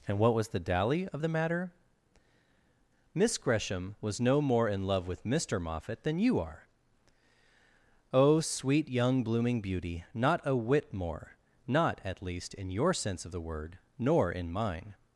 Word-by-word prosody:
And 100 -1 -1
what 115 +2 +6
was 110 -1 0
the 100 - -3
dally 95 - 0
of 145 +2 -7
the 165 - 0
matter? 165 +3 -1 1.4
Miss 225 +6 +3
Gresham 100 - -2
was 105 -1 -4
no 130 +4 +5
more 120 -5 +3
in 95 -1 -3
love 95 -2 0
with 90 +1 -8
Mister 150 +2 0
Moffat 85 +6 -7
than 155 +2 -1
you 245 +2 +4
are 80 -1 -9 1.5
oh, 140 +4 +7
sweet, 145 -1 +1
young, 125 +1 +2
blooming 115 +1 +1
beauty! 90 -3 -5
Not 135 +9 +3
a 140 -3 +1
whit 130 +5 +1
more; 85 -6 -8 0.3
not, - - +2
at - - -8
least, 90 0 -8
in 95 -1 -9
your 140 - +2
sense 105 - -3
of - - -14
the 90 - -7
word, 80 +2 -9 0.2
nor 85 - +3
in 85 -1 -6
mine. 100 0 -5
115 Hz, 165 wpm, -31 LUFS, 90-145 Hz, 1.5 s, oh